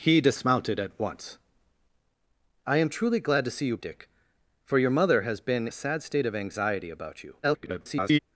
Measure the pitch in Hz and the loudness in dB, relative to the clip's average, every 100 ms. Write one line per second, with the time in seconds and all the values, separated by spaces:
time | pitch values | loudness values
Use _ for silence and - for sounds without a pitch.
0 | - 160 131 - 127 127 - 101 98 - | 6 6 4 2 2 2 2 -4 -4 -4
1 | 104 - - - _ _ _ _ _ _ | -6 -4 -16 -20 _ _ _ _ _ _
2 | _ _ _ _ _ _ - 147 160 - | _ _ _ _ _ _ 0 2 2 0
3 | 233 226 147 139 123 - 139 113 82 - | -2 0 2 0 0 -4 -4 -4 -8 -14
4 | - _ _ _ _ _ _ 135 127 139 | -20 _ _ _ _ _ _ 2 4 4
5 | 185 120 107 104 - 123 113 - 139 156 | 4 4 2 -6 -2 -2 -2 -6 -6 -6
6 | - 147 120 104 98 107 104 98 87 80 | -4 -2 -2 -4 -6 -2 -2 -2 -6 -10
7 | 78 - - - 147 151 - 90 - 147 | -12 -14 -20 -4 -2 -2 -4 -8 -4 -4
8 | 101 151 _ | 2 2 _